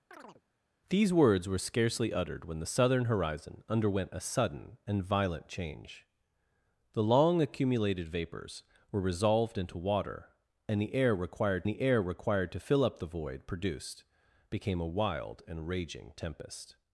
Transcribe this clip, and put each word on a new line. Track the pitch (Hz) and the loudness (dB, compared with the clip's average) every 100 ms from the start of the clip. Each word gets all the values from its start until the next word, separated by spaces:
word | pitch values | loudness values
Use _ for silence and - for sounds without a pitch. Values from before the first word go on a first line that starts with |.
| _ 339 240 160 _ _ _ _ _ | _ -20 -20 -20 _ _ _ _ _
These | 190 214 | 4 6
words | 175 131 95 92 | 8 8 6 2
were | 92 | -4
scarcely | - 120 117 - 110 | -2 2 2 2 -2
uttered | 87 87 67 | -2 -4 -6
when | 85 80 | -8 -6
the | 80 | -2
southern | - 123 127 | 2 4 4
horizon | 120 107 80 76 - - - | 2 0 0 -4 -10 -18 -2
underwent | 110 107 98 90 | 0 2 0 -2
a | 87 | -6
sudden | - - 110 71 - 113 - | -4 -2 -2 -4 -14 -16 -4
and | 101 | -2
violent | 92 101 98 80 - | 0 2 2 -2 -8
change. | - 82 58 - - _ _ _ _ _ _ _ _ _ | -8 -8 -8 -16 -20 _ _ _ _ _ _ _ _ _
The | - | 0
long | 107 123 160 175 | 4 6 6 4
accumulated | 147 - 131 123 104 90 80 | 2 0 0 2 2 0 -2
vapors | 87 82 50 50 - _ _ _ | -4 -4 -8 -14 -16 _ _ _
were | 104 | -2
resolved | 92 87 107 110 113 - | 0 2 4 4 2 -4
into | 87 90 | -6 -4
water, | 90 101 - - - _ _ _ - | 0 0 -2 -10 -16 _ _ _ -2
and | 104 | -2
the | 107 | 0
air | 127 131 | 2 2
required | 98 90 - 104 92 104 | 2 -2 0 0 2 -2
the | - | 0
air | 135 120 | 2 2
required | 90 85 - 101 90 | 0 -4 0 0 0
to | 92 | -6
fill | - 143 | 0 2
up | 120 - | 2 -2
the | 82 | -8
void | 82 73 67 - | -6 -6 -8 -8
produced | 90 92 69 - - _ _ _ _ _ | -4 -4 -4 -10 -16 _ _ _ _ _
became | 107 - 87 | -6 -2 -2
a | 82 | -2
wild | 87 107 76 53 58 - | 0 0 -2 -6 -12 -10
and | 82 78 | -8 -4
raging | 92 82 62 52 - | -4 -4 -10 -14 -10
tempest. | 85 73 - - - _ _ | -8 -8 -12 -14 -18 _ _